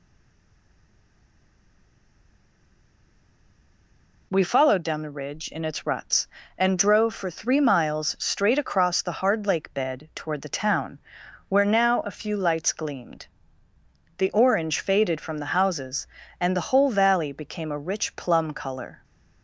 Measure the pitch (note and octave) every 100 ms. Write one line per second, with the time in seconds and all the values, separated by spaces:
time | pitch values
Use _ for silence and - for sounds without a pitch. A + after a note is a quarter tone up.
0 | _ _ _ _ _ _ _ _ _ _
1 | _ _ _ _ _ _ _ _ _ _
2 | _ _ _ _ _ _ _ _ _ _
3 | _ _ _ _ _ _ _ _ _ _
4 | _ _ _ F#3+ F3+ C4 D4+ F#3+ D#3+ D#3
5 | D3+ C#3+ C#3 D3+ - D#3 D#3+ - D#3 C3
6 | - - - - - - F#3+ F#3 G3+ G#3+
7 | A3+ - F#3 - A3 C#4 C4+ F#3 D#3 D#3
8 | D3+ - - - G3+ C4 C4+ G3 F3+ -
9 | - D3+ F#3+ A3 G3+ E3+ - - C3 C3
10 | D#3 - - D3+ C#3+ - G#3+ E3 G2 C3
11 | - - - - _ G3 G3+ A3 A#3+ A#3+
12 | - - G#3 G#3 F3+ E3 - - D#3 C#3
13 | A2 - - _ _ _ _ _ _ _
14 | _ - F#3+ G#3 B3+ G#3 D#3+ - - G3
15 | G3+ D#3 - D#3 C#3+ F3+ G3 D#3 C3 C3
16 | - - - - F3+ F#3 - C4 C#4 G3
17 | G3 F#3 D3+ C#3+ D3 - D#3 D3 D3+ G#3
18 | - - - E3 D#3+ D3 C3+ C3 A2 -
19 | _ _ _ _